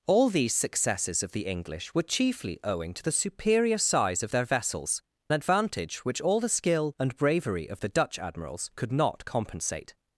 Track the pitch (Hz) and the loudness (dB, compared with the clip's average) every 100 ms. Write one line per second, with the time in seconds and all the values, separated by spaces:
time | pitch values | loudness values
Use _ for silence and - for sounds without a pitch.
0 | - 202 262 180 117 - - - - 98 | 4 6 6 4 2 0 0 0 0 0
1 | - 87 95 104 95 90 82 80 - 165 | -2 -2 -2 -4 -2 -4 -4 -8 -2 -2
2 | 175 - 254 247 - - 104 90 82 90 | 0 0 0 0 -6 -4 -4 -2 -4 -4
3 | 160 - 196 - 214 220 233 220 - 151 | -2 0 -2 -2 2 4 4 2 2 2
4 | 98 87 107 123 123 127 - 82 69 - | 2 0 0 0 2 0 -2 -6 -4 -6
5 | _ _ _ 151 - 190 214 - 82 - | _ _ _ -2 2 2 2 -4 -6 -4
6 | 123 123 - 214 233 - 175 165 151 - | -4 -2 0 2 2 0 2 2 0 0
7 | 131 - 143 170 120 90 78 - 104 - | -2 2 2 2 0 -4 -4 -6 0 0
8 | 151 - 87 85 78 82 - - 117 135 | 0 -2 -8 -6 -8 -8 -10 -6 -2 2
9 | 139 - - 120 107 - - 78 - _ | 2 0 -4 -2 -2 -6 -6 -6 -10 _
10 | _ | _